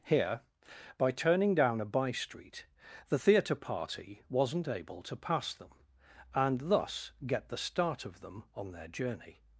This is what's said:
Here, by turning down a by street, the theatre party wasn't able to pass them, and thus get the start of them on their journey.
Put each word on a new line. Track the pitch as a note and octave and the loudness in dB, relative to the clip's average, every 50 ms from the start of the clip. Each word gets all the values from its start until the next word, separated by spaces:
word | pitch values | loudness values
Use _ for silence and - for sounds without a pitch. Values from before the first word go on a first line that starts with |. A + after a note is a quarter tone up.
| _ | _
Here, | - D#3 C3+ F2+ F2 A2 B2+ _ _ _ _ _ - - - - - - | 4 4 4 4 2 -2 -6 _ _ _ _ _ -20 -20 -18 -18 -20 -2
by | - C3+ C3 | 2 2 2
turning | B2+ - - E3 F3 F#3 G3+ G#3 F#3+ | 2 2 4 4 4 6 4 4 6
down | D#3 C#3 A#2+ A2+ A2+ | 6 6 4 4 0
a | G#2+ | -4
by | G#2 - C3 C3 C3 | 0 0 0 0 0
street, | A#2+ - - - - G2+ - - - - - _ _ _ - - - - - _ | -2 -4 -8 -8 -10 -16 -16 -16 -18 -18 -18 _ _ _ -20 -20 -20 -20 -4 _
the | D#3 | -2
theatre | C3+ - G3 G#3 G3+ - - D3+ | 4 6 8 6 6 6 2 -4
party | - - - A2+ E2+ D#2+ - - - F2+ F#2+ G2+ - _ _ | -4 -2 -6 -4 -4 -4 -6 -6 -10 -10 -14 -16 -18 _ _
wasn't | B2 B2+ C#3 B2 C#3 F3 E3+ | 2 2 2 2 2 -4 -2
able | C#3 A#2 F#2 E2 - F2+ F2+ F#2 | -2 -6 -6 -6 -10 -14 -14 -10
to | - C3 | -12 -12
pass | - - - E3 D#3 - - - | -10 -4 -2 -2 -2 -2 -6 -10
them, | - F2 - - _ _ _ _ _ _ - - - - - - | -12 -16 -20 -20 _ _ _ _ _ _ -20 -20 -20 -20 -4 0
and | C3+ C3+ C3+ C3+ B2+ | 2 2 2 2 -2
thus | C#3 E3+ G3+ - - - - - - - _ - C#3+ | 2 2 2 2 2 -2 -8 -10 -10 -12 _ -12 -4
get | B2 B2+ A2 - - | -4 -4 -4 -2 -6
the | A#2+ - | -8 -6
start | - - - - F3 E3+ C3+ - - | -6 -4 -2 0 0 0 -2 -4 -8
of | G#2 E2+ - | -12 -12 -12
them | - F2+ F2+ G#2+ - _ _ | -16 -12 -12 -14 -16 _ _
on | A2 G2+ F#2+ | -10 -10 -8
their | F2 E2 D#2+ E2 | -10 -12 -12 -12
journey. | E2+ - B2+ B2+ A2+ - - - - _ _ _ _ | -6 -4 -4 -4 -4 -6 -12 -18 -20 _ _ _ _